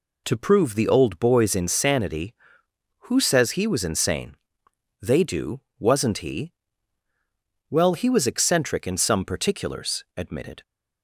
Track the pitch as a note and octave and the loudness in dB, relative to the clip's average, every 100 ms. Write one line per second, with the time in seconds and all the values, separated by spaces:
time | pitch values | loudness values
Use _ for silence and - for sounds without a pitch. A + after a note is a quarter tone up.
0 | _ _ - B2 - G3+ D3 G#2 G2+ A#2 | _ _ -4 -4 2 4 4 0 2 4
1 | B2 F2 A#2+ B2 G#2+ F#2+ F2 - C#3 C#3 | 4 2 2 4 4 0 -2 -2 0 0
2 | F2+ D#2 F#2+ _ _ _ _ _ _ _ | -2 -6 -8 _ _ _ _ _ _ _
3 | - B3+ - C3 A#2 - A3 C#3+ F2 D#2+ | -2 0 2 2 2 0 -2 -2 -2 -2
4 | - D2 B1 - _ _ _ _ _ _ | -2 -4 -8 -18 _ _ _ _ _ _
5 | G2 C#3 F3+ D#2+ B1+ B2 _ _ G#2 C3+ | 0 2 2 -2 -6 -10 _ _ 0 2
6 | B2+ F#2+ D#2+ D2 D#3 _ _ _ _ _ | 0 -2 -6 -8 -10 _ _ _ _ _
7 | _ _ _ _ _ _ _ D3 F3+ F3 | _ _ _ _ _ _ _ 2 2 2
8 | B3 B3 B2 - - E3+ C3+ E2 - F2+ | 2 2 0 -2 0 0 0 -4 -4 -2
9 | - G2+ F#2 F#2 - G3 E2+ - - - | 2 2 0 -2 -2 -2 -6 -6 -6 -8
10 | - - F2 D2+ - - _ _ _ _ | -10 -12 -8 -10 -10 -16 _ _ _ _